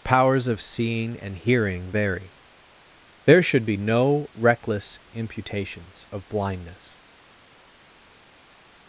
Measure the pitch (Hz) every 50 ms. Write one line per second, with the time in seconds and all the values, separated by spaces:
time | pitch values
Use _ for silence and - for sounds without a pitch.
0 | _ - 127 131 131 131 131 135 123 123 113 104 - - - - 117 113 117 113
1 | 113 113 120 - - 101 98 90 - 113 123 120 107 98 92 90 90 92 98 107
2 | 104 101 92 - - - - - - - - - - _ - - - - - -
3 | - - - - _ - 151 185 165 - - 131 113 107 107 98 101 107 113 120
4 | 127 139 143 147 147 - - 110 113 117 120 - - 120 107 101 - - - -
5 | - - - 113 113 107 - - 98 - - 101 95 - - - 85 85 - -
6 | - - - 101 95 - - 107 98 98 95 90 87 85 90 - - - - -
7 | - - - - - - - - - - - - - - - - - - - -
8 | - - - - - - - - - - - - - - - - -